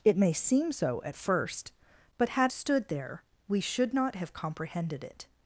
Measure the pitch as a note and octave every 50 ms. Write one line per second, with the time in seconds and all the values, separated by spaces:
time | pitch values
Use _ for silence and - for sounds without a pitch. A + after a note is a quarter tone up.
0 | _ A3 F#3 F#3 G3+ F3 D#3 - - - B3+ C4+ D#4+ E4+ C#4 - - C3 B2 A2+
1 | - D3 - - - - F#3+ E3 A#2+ - - - - - _ _ _ _ - -
2 | _ _ _ - A#3+ A3+ - C4+ B3+ C4 - - - - C#4+ C4+ G#3+ - D#3 C#3+
3 | C3 B2 B2 - _ _ _ _ _ - G3+ G3+ - - - - B3+ A#3 C4 C4+
4 | C4 C4 - F#3 F3 - - - - D#3+ D#3 - D#3+ D#3+ - F3 E3+ D#3+ D#3 C3+
5 | - - - - - _ _ _ _